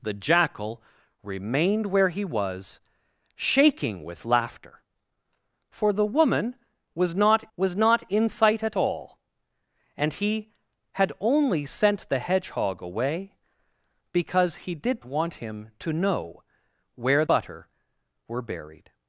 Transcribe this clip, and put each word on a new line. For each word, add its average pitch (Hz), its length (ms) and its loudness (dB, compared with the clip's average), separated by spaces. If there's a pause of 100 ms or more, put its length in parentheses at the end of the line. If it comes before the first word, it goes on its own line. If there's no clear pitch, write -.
The 107 120 -6
jackal 117 680 0 (420)
remained 135 640 -2
where 190 220 2
he 190 160 -4
was, 98 540 -4 (560)
shaking 147 680 2
with 85 220 -10
laughter, - 560 -2 (880)
for 208 240 0
the 208 120 2
woman 220 500 2 (400)
was 170 180 0
not 214 300 4 (140)
was 185 160 0
not 226 360 2
in 220 180 2
sight 220 340 2
at 220 140 -4
all, 92 440 -2 (760)
and 151 180 -2
he 214 380 -4 (420)
had 196 260 2
only 233 460 2
sent - 440 0
the 131 100 0
hedgehog 110 600 -2
away 135 560 -4 (760)
because 180 560 0
he 175 80 -4
did 233 280 -4
want 147 300 -4
him 110 440 -10
to 160 140 -4
know 151 500 -2 (540)
where 135 300 2
butter 110 440 -2 (580)
were 117 140 -6
buried. 80 500 -10 (160)